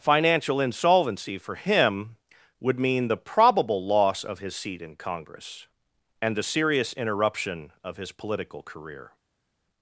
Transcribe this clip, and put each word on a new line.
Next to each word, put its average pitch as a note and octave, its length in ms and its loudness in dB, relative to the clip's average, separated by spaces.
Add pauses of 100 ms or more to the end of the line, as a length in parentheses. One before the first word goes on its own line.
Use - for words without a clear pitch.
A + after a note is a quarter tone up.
Financial D3+ 580 4
insolvency C3 760 2
for F#2+ 160 -10
him A2+ 600 2 (440)
would B2 200 0
mean B2+ 300 0
the A2 100 0
probable D3+ 680 2
loss G2+ 380 2
of G2+ 160 -8
his F#2+ 160 -8
seat F#2 260 -8
in D#2+ 140 -12
Congress, - 720 -12 (560)
and A2+ 160 0
the G#2 60 -2
serious D3+ 500 -2
interruption G#2 800 -4 (120)
of F#2 120 -12
his F#2+ 160 -12
political G2 500 -8
career. D2+ 480 -16 (720)